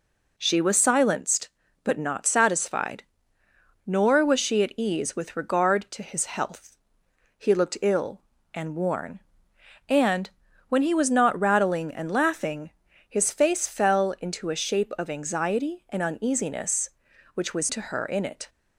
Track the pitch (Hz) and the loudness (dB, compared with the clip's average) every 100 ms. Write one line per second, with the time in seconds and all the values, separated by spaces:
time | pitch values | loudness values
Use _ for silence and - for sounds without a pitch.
0 | _ _ _ _ - 170 170 196 254 254 | _ _ _ _ 0 2 4 4 4 4
1 | 247 165 - - - _ _ _ - - | 4 2 -2 -4 -4 _ _ _ -4 -2
2 | 147 139 - 233 226 175 - - - - | -2 -2 0 4 2 2 -4 -4 -6 -8
3 | _ _ _ _ _ _ _ _ - 190 | _ _ _ _ _ _ _ _ -2 2
4 | 208 277 294 262 - 214 196 - 226 165 | 4 4 4 2 2 0 0 -2 -2 -2
5 | 147 - 165 165 - 180 180 202 - - | -4 -6 -8 -8 -2 2 4 2 -2 -16
6 | 196 175 - - 139 - - _ _ _ | -10 -6 -6 -4 -6 -6 -20 _ _ _
7 | _ _ _ _ - 180 180 - 202 190 | _ _ _ _ 2 2 2 0 0 0
8 | - 196 _ _ _ 170 160 156 180 123 | -2 -10 _ _ _ -10 -8 -4 -2 -2
9 | 85 - _ _ _ _ - - - 277 | -6 -14 _ _ _ _ -20 -20 0 2
10 | 233 185 190 _ _ _ _ 262 285 339 | 2 0 -4 _ _ _ _ 0 2 2
11 | 262 247 240 - 196 208 190 170 165 - | 2 4 4 4 4 4 4 0 -4 -6
12 | 160 214 320 320 165 151 156 _ _ _ | -4 0 0 0 -6 -6 -12 _ _ _
13 | _ 208 - - 302 349 - - 196 196 | _ -2 -2 2 2 2 -4 0 2 4
14 | 190 - 180 170 170 160 - 202 202 - | 2 -2 -8 -6 -6 -4 -2 -2 -2 -4
15 | 170 147 151 165 170 214 285 349 _ 190 | -6 -6 -6 -2 0 0 -2 -8 _ -4
16 | 170 160 233 262 170 139 - - - _ | -2 -2 -2 -2 -2 -4 -4 -4 -4 _
17 | _ _ _ - 180 170 156 - - 123 | _ _ _ -6 -4 -4 -4 -6 -6 -6
18 | - 202 185 - - _ _ | -4 -4 -4 -8 -18 _ _